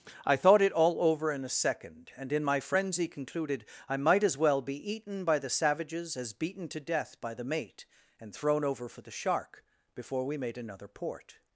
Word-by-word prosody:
I 140 - +6
thought 190 +8 +8
it 195 0 +6
all 165 +1 +4
over 160 -2 +3
in 140 -2 -4
a 130 - -7
second, 245 - -2
and 135 0 -10
in 150 0 +1
my 140 -1 +2
frenzy 185 +2 0
concluded 140 -4 -5 0.2
I 135 - 0
might 170 +9 +5
as 185 -9 +3
well 145 -3 +4
be 140 +2 -6 0.2
eaten 205 -3 -7
by 160 -3 +4
the 135 -2 -7
savages 165 +2 0
as 125 -4 -5
beaten 170 - -6
to 155 - -6
death 155 +1 -4
by 115 -2 -6
the 120 - -8
mate 135 -5 -5 0.3
and 110 -3 -14
thrown 150 0 +1
over 135 -4 -2
for - - -15
the - - -17
shark - - -3 0.3
before 130 -1 -4
we 145 +3 -3
made 120 -4 -5
another 105 -4 -10
port. 100 - -10
150 Hz, 210 wpm, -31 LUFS, 135-165 Hz, 0.3 s, thought